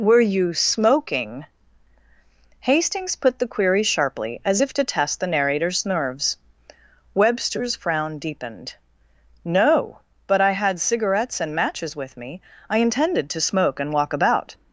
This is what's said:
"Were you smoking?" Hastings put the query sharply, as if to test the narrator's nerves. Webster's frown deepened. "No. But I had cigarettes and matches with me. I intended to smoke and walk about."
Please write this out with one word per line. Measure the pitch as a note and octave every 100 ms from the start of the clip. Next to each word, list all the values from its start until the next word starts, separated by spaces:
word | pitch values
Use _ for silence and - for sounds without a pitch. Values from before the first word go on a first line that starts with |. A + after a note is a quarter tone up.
"Were | G#3 A#3+
you | A3 F#3+ F3+
smoking?" | D#3+ - - A3 D4 D4 C3+ G#2+ B2 D3+ _ _ _ _ _ _ _ _ _ _ _
Hastings | - D4 E4 F#4+ F#4 -
put | B3+ B3
the |
query | A#3 - F#3+ F#3+
sharply, | G#3+ - C#3+ - A2 A#2
as | - G3+
if | C4+
to | -
test | - E3+ D3 -
the | F3+
narrator's | D#3 C#3 D3 E3+ F3+
nerves. | G3 F3+ C3+ C3+ - - _ _ - - _ _ _
Webster's | F#3+ G#3+ A#3+ - - B3
frown | - F3 D#3+ D#3 D3+
deepened. | D#3 D3 A#2+ G#2+ B2+ - _ _ _ _ _ _
"No. | E3+ F3 A#3+ D#4+ A#2 - _ _
But | - F#3+
I | G3
had | G3 G3+ F3+
cigarettes | - A#3 G#3 G3 B3 -
and | D#3+
matches | D#3 G3+ - D#3+ D3
with | C3
me. | - A#2+ F3+ - - -
I | A3
intended | A#3 A3+ D#4+ E4 C#3+
to | D#3+
smoke | - F#3+ E3 C3
and | D3
walk | D3 D3
about." | C#3+ G3 G#3 - - _